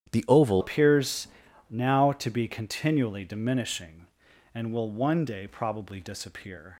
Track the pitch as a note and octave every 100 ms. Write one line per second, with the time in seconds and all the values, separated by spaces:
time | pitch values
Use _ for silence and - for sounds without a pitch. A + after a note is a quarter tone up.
0 | _ A2+ - C#3+ C3 F#2+ - - D3 D3
1 | B2+ - - - - - _ A2+ B2+ C#3
2 | C#3 C3+ A#2+ A2+ A2+ - G#2+ - D3+ D#3
3 | A#2 G2+ F2+ G#2 A2+ C3 A2 - E2+ E2
4 | F2 _ _ _ _ A#2 A2+ A#2 A2 G#2+
5 | C#3 E3 C#3 G2+ G2 - A2+ G#2+ G2 F#2+
6 | F2+ G2 F#2+ - G#2 F2+ E2